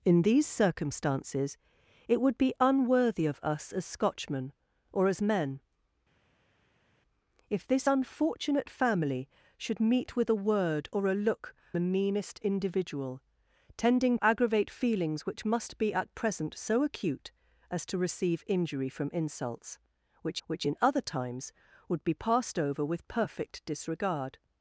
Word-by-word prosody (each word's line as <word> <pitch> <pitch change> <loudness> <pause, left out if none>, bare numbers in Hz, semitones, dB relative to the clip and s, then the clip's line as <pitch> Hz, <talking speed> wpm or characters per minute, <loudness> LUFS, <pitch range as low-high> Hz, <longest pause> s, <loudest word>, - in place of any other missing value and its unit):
In 175 -2 +7
these 265 - +6
circumstances 145 - 0 0.5
it 235 0 +4
would 265 0 +4
be 260 0 +2
unworthy 250 -8 +5
of 145 -3 -3
us 150 0 -3
as 185 -2 -4
Scotchmen, 135 -2 -2 0.4
or 190 -1 +3
as 195 0 0
men, 165 -11 +1 1.9
if 205 -5 -3
this 265 +2 +2
unfortunate 280 +2 +1
family 150 - +1 0.3
should 225 - -4
meet 240 +3 +2
with 235 -1 +2
a - - +7
word 195 -8 +1
or 200 -1 0
a 190 - +3
look 210 +3 -1 0.2
the 175 - 0
meanest 195 +3 0
individual 180 -10 -2 0.6
tending 245 +1 +4
aggravate 220 0 +4
feelings 175 - -1
which - - -6
must 230 +1 -1
be 215 -3 +1
at 185 0 -2
present 180 -9 -2
so 235 +6 +1
acute 295 - -3 0.4
as 175 -3 -4
to 190 - -3
receive 180 -2 -1
injury 150 -9 -1
from 145 +2 -4
insults, 150 -8 -5 0.4
which - - -3
which - - -4
in 145 +2 0
other 275 +2 +4
times 125 - -5 0.4
would 175 -5 -2
be 165 - +1
passed 230 +3 0
over 145 -2 0
with 170 +2 -5
perfect 225 -3 -4
disregard. 160 -2 -3
190 Hz, 140 wpm, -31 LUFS, 155-230 Hz, 1.9 s, In